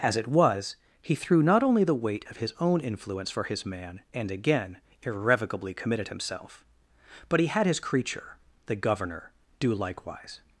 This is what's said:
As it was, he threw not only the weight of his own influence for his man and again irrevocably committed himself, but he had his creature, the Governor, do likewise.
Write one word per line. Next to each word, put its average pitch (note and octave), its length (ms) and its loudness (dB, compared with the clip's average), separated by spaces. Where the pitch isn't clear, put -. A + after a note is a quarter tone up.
As A2+ 160 2
it A2+ 100 -2
was, B2 480 4
he - 140 -2
threw D#3+ 300 4
not F#3+ 180 6
only A#3+ 220 4
the D#3+ 120 4
weight G#2+ 340 -2
of - 80 -14
his A2+ 220 -4
own E3+ 220 2
influence G2 480 -6
for G#2+ 140 -4
his G#2 240 -6
man F2+ 340 -10
and G#2+ 180 -4
again G2 460 0
irrevocably G#2 720 0
committed A2+ 320 -2
himself, - 580 -10
but E3 100 4
he E3 80 2
had G#3 200 2
his D#3+ 120 2
creature, - 580 -4
the A2+ 100 -2
Governor, G2 560 -2
do A#2+ 160 2
likewise. - 680 -8